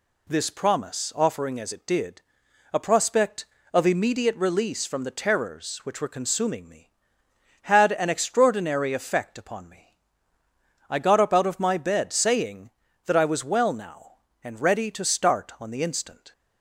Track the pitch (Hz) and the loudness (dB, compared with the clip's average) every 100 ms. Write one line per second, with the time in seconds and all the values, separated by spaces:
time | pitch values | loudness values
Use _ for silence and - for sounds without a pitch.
0 | _ _ - 151 143 - 196 180 92 - | _ _ -4 -4 -4 0 0 0 -2 -8
1 | - 135 156 - 139 123 107 98 - 175 | -8 0 0 2 -6 -6 -10 -12 -4 -2
2 | 90 - _ _ _ _ _ 208 - 220 | -2 -10 _ _ _ _ _ -4 2 2
3 | - 220 208 - - _ _ 175 170 185 | 4 0 0 -4 -18 _ _ 2 4 2
4 | 226 247 233 160 185 175 226 143 - 139 | 0 0 0 0 0 0 -2 -6 -6 -6
5 | 127 - 202 202 104 78 - - - - | -6 -4 0 0 -2 -8 -12 -10 -10 -8
6 | 147 131 127 - 226 120 82 80 _ _ | -8 -6 -4 -2 -2 -4 -14 -20 _ _
7 | _ _ _ _ _ _ - 208 208 156 | _ _ _ _ _ _ 6 6 6 2
8 | 175 165 - 240 254 208 170 143 139 131 | -2 -2 0 4 4 4 -2 -2 -2 -4
9 | - 165 - - - 104 85 87 _ _ | -2 -4 -4 -16 -14 -14 -14 -20 _ _
10 | _ _ _ _ _ _ _ _ _ 143 | _ _ _ _ _ _ _ _ _ -2
11 | 160 208 202 185 190 - 185 185 143 196 | 4 4 6 4 2 -2 -2 0 -2 -2
12 | 104 - 214 240 117 98 98 _ _ _ | -2 -2 0 0 -2 -8 -20 _ _ _
13 | - 165 156 151 131 214 233 117 104 143 | 0 2 2 0 -2 0 0 -2 -10 -18
14 | - _ _ _ 123 113 156 202 220 - | -20 _ _ _ -14 -2 0 0 -2 -6
15 | 180 - 180 117 - - 113 120 165 - | -4 2 2 0 -4 -14 -10 -6 -4 -4
16 | - - - _ _ _ | -10 -18 -20 _ _ _